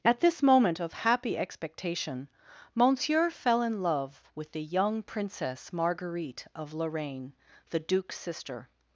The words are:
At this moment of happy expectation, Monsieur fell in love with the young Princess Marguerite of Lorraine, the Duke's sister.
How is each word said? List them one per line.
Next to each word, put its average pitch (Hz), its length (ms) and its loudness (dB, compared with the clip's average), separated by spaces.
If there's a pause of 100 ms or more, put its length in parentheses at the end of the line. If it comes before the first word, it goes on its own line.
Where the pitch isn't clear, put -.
At 240 160 4
this 339 220 4
moment 254 380 6
of 170 140 -4
happy 233 440 0
expectation, 156 880 -6 (460)
Monsieur 277 560 4
fell 240 320 2
in 226 220 -2
love 143 400 0 (100)
with 151 180 -8
the 156 120 -6
young 196 400 0
Princess 180 680 -6
Marguerite 170 840 -4
of 151 180 -8
Lorraine, 151 600 -4 (360)
the 165 100 -2
Duke's 185 380 -2
sister. 127 500 -10 (280)